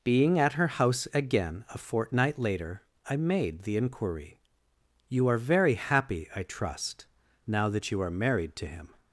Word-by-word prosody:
Being 140 +8 +5
at 145 0 +4
her 175 +3 +3
house 125 -3 +1
again 115 - 0
a - - -10
fortnight 125 +5 0
later, 95 -4 -3 0.3
I 135 - -1
made 160 - -1
the 105 +1 -2
inquiry, 90 - -4 0.7
"You 130 0 +2
are 120 -1 +4
very 170 +11 +4
happy, 135 - 0
I - - -4
trust, - - -6 0.4
now 105 0 +1
that 105 0 -3
you 100 -2 -2
are 90 - -3
married 105 -1 0
to - - -7
him?" - - -15
120 Hz, 165 wpm, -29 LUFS, 100-135 Hz, 0.7 s, Being